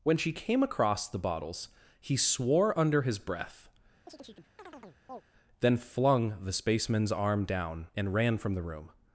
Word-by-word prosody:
When 160 +2 +4
she 165 +1 -1
came 235 - 0
across 105 - 0
the 100 - -7
bottles, - - -6 0.3
he 140 - -2
swore 145 - +3
under 155 -2 +4
his 125 -6 -2
breath, 100 - -9 1.9
then 120 0 +5
flung 120 -4 +1
the 95 - -5
spaceman's 110 +2 0
arm 105 -1 0
down 85 -3 -5
and 100 -2 -3
ran 110 +1 +2
from 100 -2 -4
the 90 - -5
room. 80 -1 -11
110 Hz, 145 wpm, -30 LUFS, 100-135 Hz, 1.9 s, then